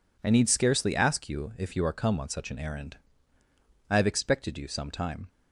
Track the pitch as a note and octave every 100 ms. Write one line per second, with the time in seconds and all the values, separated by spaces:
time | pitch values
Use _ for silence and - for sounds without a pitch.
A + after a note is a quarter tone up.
0 | _ _ G#2 A#2 A#2+ - B2 C3+ G#2 D#2
1 | B2 - - D2 D2+ A2 F#2+ F#2+ E2 -
2 | A2+ F#2 C#2 - - B1+ D#2 D2 C#2+ -
3 | _ _ _ _ _ _ _ _ _ G#2
4 | G2+ - - C#3 - D2+ C#2 - D2 -
5 | F2 D2+ F#2+ _ _